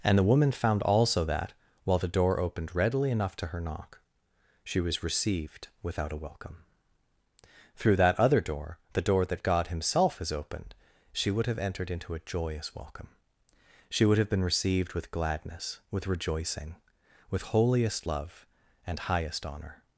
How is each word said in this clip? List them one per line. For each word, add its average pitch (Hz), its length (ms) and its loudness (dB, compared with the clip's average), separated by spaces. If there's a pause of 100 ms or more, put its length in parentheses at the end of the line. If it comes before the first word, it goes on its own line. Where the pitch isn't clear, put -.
And 101 140 6
the 98 120 6
woman 139 220 6
found 110 320 2
also 101 420 4
that, 80 280 -2 (300)
while 92 160 2
the 90 80 -2
door 92 320 2
opened 85 360 -4
readily 123 360 2
enough 104 260 -2
to 90 100 -6
her 85 140 -6
knock, - 400 -10 (640)
she - 160 -2
was 87 240 -2
received 85 640 -4 (160)
without 78 300 -4
a 78 40 -6
welcome. 78 400 -12 (1160)
Through 104 220 4
that 90 220 4
other 131 220 6
door, 76 380 -8 (140)
the - 80 2
door 95 240 2
that 87 180 -6
God 87 240 2
himself 151 520 0
has 78 120 -6
opened, - 440 -8 (380)
she - 180 0
would 107 140 0
have 113 140 -4
entered 92 320 -4
into 85 220 -6
a 82 60 -6
joyous 80 540 -6
welcome - 360 -14 (800)
she - 160 4
would 107 120 6
have 107 120 2
been 95 160 2
received 92 480 0
with - 180 -6
gladness, 80 720 -6 (100)
with 98 160 -4
rejoicing, 82 680 -4 (520)
with 95 120 -2
holiest 117 680 2
love, 76 400 -6 (400)
and 85 140 -6
highest 82 480 -4
honor. 73 360 -12 (140)